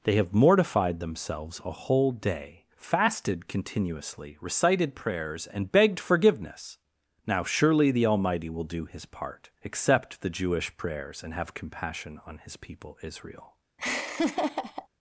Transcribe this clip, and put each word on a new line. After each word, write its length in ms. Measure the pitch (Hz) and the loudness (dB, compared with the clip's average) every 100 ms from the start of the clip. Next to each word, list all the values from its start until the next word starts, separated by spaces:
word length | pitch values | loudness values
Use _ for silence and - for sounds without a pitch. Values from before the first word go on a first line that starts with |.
They 120 | - | 4
have 180 | 104 90 | 2 4
mortified 680 | 101 143 190 170 107 90 85 | 6 8 8 4 2 2 0
themselves 600 | 85 82 - 78 78 - | -6 -6 -6 -6 -8 -10
a 60 | 92 | -10
whole 400 | 87 - 135 135 | -10 2 4 4
day, 540 | 120 104 80 71 - _ _ | 0 -2 -2 -8 -18 _ _
fasted 720 | - 170 220 220 - 87 - | -2 2 2 0 -4 -4 -2
continuously, 880 | 98 - 104 92 78 - - 73 73 | -4 -2 -2 -2 -4 -10 -12 -14 -10
recited 540 | 90 - 175 185 156 | -6 2 2 4 0
prayers, 520 | - 117 87 78 80 - | -2 -4 -2 -4 -8 -8
and 240 | 101 98 | -6 2
begged 280 | 190 214 185 | 6 6 2
forgiveness! 760 | - 175 214 139 80 - - - _ _ _ _ | 0 6 6 4 -10 -12 -18 -20 _ _ _ _
Now 180 | - 92 | -2 -2
surely 480 | 87 - 151 156 143 | 0 4 4 6 4
the 140 | 123 | 4
Almighty 440 | 113 104 92 87 82 | 4 4 2 0 -4
will 140 | 82 | -6
do 220 | 80 85 | -4 -6
His 200 | 78 76 | -8 -12
part, 440 | - - 69 - - _ | -16 -12 -12 -12 -20 _
accept 560 | - - - 135 - - | -10 -2 4 4 2 -6
the 80 | 95 | -6
Jewish 480 | 85 92 85 - - | -2 0 0 -2 -6
prayers 460 | 87 73 69 73 | -6 -6 -8 -12
and 100 | 82 | -10
have 220 | 82 80 | -6 -8
compassion 680 | - 80 - 82 - 80 76 - | -8 -12 -8 -8 -8 -12 -14 -16
on 120 | 78 | -16
His 180 | - - | -16 -16
people 400 | - 80 76 - | -16 -16 -16 -14
Israel. 540 | 80 - - - - _ _ _ - - - - 330 - 302 - - - - _ | -14 -12 -16 -18 -20 _ _ _ -6 -6 -8 -4 -2 -2 -4 -4 -10 -12 -16 _